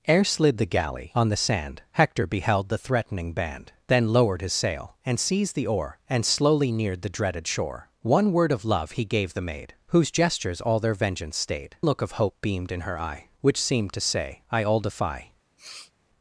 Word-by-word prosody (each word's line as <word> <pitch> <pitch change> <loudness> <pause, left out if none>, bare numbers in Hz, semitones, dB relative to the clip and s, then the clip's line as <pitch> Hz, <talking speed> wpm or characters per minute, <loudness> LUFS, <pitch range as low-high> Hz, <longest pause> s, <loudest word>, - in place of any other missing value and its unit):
Ere 165 +6 +7
slid 150 - +4
the - - +1
galley 65 0 -3
on 115 -2 +3
the 105 - 0
sand, 75 - -1
Hector - - +3
beheld 100 +1 0
the 110 -2 -1
threatening 100 -10 -3
band, 80 -7 -6
Then 120 -4 +4
lowered 115 -6 +4
his 95 -2 -2
sail, - - -2
and 125 -3 0
seized 195 0 +1
the - - -2
oar, - - -3
And 120 -4 +1
slowly 145 0 +4
neared 105 -5 -3
the 105 - -3
dreaded 85 -1 -3
shore. - - -4
One 150 - +4
word 170 -3 +4
of 130 - -3
love 110 -2 -1
he 120 - -2
gave 100 -4 -1
the 100 - -5
maid, 80 -6 -9
Whose 170 -6 +4
gestures 160 - +1
all 115 -2 +2
their 110 0 0
vengeance 90 -7 -3
stayed; - - -4
Look - - +1
of - - -3
hope - - -1
beamed 90 -3 -3
in 90 -1 -5
her 90 +1 -5
eye, 80 -2 -8
"Which 140 +1 +3
seemed 110 -9 +1
to - - -5
say - - -1
"I 115 -1 +2
all 105 +1 +3
defy!" 110 - -5
110 Hz, 200 wpm, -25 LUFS, 90-130 Hz, -, Ere